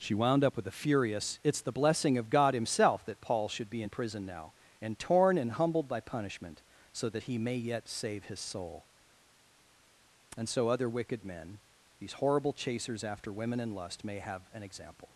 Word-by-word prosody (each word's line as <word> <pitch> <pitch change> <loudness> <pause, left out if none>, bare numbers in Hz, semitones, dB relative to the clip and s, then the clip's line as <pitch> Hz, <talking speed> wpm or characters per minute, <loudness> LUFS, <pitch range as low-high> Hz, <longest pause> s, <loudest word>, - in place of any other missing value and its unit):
She 110 - -1
wound 130 +6 +5
up 135 -3 +4
with - - -5
a - - -6
furious: 130 -8 +1
"It's 150 -2 +2
the 130 - -4
blessing 150 +1 +4
of 115 -2 -3
God 140 +1 +7
himself 115 -3 +4
that - - -9
Paul 105 -2 0
should 120 -4 -5
be 115 +1 -5
in 105 - -5
prison 110 -3 -6
now, 80 -4 -12 0.3
and 110 -1 -7
torn 180 +1 +6
and 115 -5 -2
humbled 165 -3 +1
by 115 -3 -3
punishment, 95 - -9 0.3
so 120 - -2
that 110 0 -6
he 125 -3 -4
may 120 +3 -1
yet 115 -2 -4
save 105 -6 -5
his - - -11
soul, - - -8 1.5
and 115 - -5
so 115 +1 +1
other 125 +1 +2
wicked 115 -2 -4
men, 90 +2 -12 0.4
these 100 0 -11
horrible 145 +1 +3
chasers 120 -4 -4
after 105 0 -7
women 115 +4 -3
and 115 -3 -4
lust, 90 +2 -9
may 100 -1 -6
have 95 0 -10
an 110 -2 -12
example." 100 -1 -15
115 Hz, 195 wpm, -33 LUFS, 105-130 Hz, 1.5 s, God